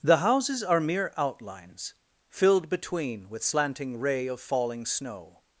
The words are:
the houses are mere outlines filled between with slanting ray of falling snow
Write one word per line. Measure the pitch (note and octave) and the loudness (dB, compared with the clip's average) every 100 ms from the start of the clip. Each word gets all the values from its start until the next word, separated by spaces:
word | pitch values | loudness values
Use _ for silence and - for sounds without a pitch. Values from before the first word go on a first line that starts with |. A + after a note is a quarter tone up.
the | C#3+ D#3 | 6 6
houses | F#3+ C4+ C4 C4 | 6 2 2 -4
are | F#3+ E3+ | 2 2
mere | D#3 F#3 F#3 | 2 -2 -2
outlines | - C#3+ - G#2 F#2+ F2 F2+ - _ _ _ _ | -2 -2 -2 -14 -14 -16 -14 -14 _ _ _ _
filled | - F#3+ F#3+ D#3 | 2 4 4 2
between | F3+ - F3 C#3 A2 F#2+ | -6 -4 -4 -4 -6 -10
with | A2 | -6
slanting | - D3+ D3 C3+ C3+ A#2 | -2 0 0 -4 -8 -2
ray | C#3 C3 | 0 0
of | B2+ B2 | -2 -8
falling | - C3 A#2+ A#2+ A#2 | -2 -2 0 -4 -6
snow | - C3 G2+ E2+ F#2 _ _ | -6 -6 -10 -14 -20 _ _